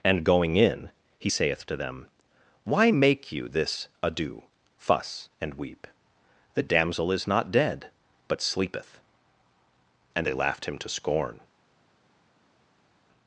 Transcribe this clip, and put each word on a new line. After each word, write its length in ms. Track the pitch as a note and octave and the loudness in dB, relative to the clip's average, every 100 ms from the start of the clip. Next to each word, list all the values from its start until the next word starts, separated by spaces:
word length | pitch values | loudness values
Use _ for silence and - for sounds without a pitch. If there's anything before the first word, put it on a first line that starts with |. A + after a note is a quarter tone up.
And 200 | F#2+ F#2+ | 4 4
going 320 | E2 F2+ E2+ | 4 4 4
in, 340 | E2 A2 B1+ - _ _ _ | 4 4 2 -10 _ _ _
He 100 | - | -4
saith 380 | - D#2 C#2 - | 0 -2 -2 -6
to 100 | C#2+ | -6
them: 300 | C2+ C2 C2 _ _ _ _ _ | -6 -10 -18 _ _ _ _ _
Why 280 | - D#3+ A#3 | -2 2 4
make 440 | D#3 C#3 C#3 - | 6 4 2 -4
you 160 | C#2+ A#1+ | -8 -2
this 400 | D2+ D2 - - _ | -2 -2 -4 -12 _
ado 400 | E2+ E2 D2+ A1+ _ _ _ _ | -4 -2 -6 -8 _ _ _ _
(fuss) 540 | - D2+ - - - _ | 0 0 0 -14 -18 _
and 140 | D#2 | -8
weep? 320 | C#2 C#2 B1 - _ _ _ _ _ _ | -6 -10 -10 -20 _ _ _ _ _ _
The 100 | - | -6
damsel 480 | - E2+ E2 E2 E2+ | 2 2 2 0 0
is 160 | F#2 - | 0 2
not 240 | G2+ F#2 | 0 2
dead, 380 | A2+ C#3+ C#2+ - _ _ _ _ | 0 0 -4 -12 _ _ _ _
but 160 | - | -2
sleepeth. 560 | - - F#3+ - - - _ _ _ _ _ _ _ _ _ _ _ F2 | -2 -2 -2 -4 -12 -20 _ _ _ _ _ _ _ _ _ _ _ -4
And 100 | D2+ | -2
they 60 | |
laughed 320 | C2 C#2 - | -2 -2 -4
Him 140 | - C#2 | -8 -8
to 100 | - | -10
scorn. 500 | - - D2+ C2 A1 _ _ _ _ _ _ _ _ _ _ _ _ _ _ _ _ _ _ | -6 -2 0 -2 -8 _ _ _ _ _ _ _ _ _ _ _ _ _ _ _ _ _ _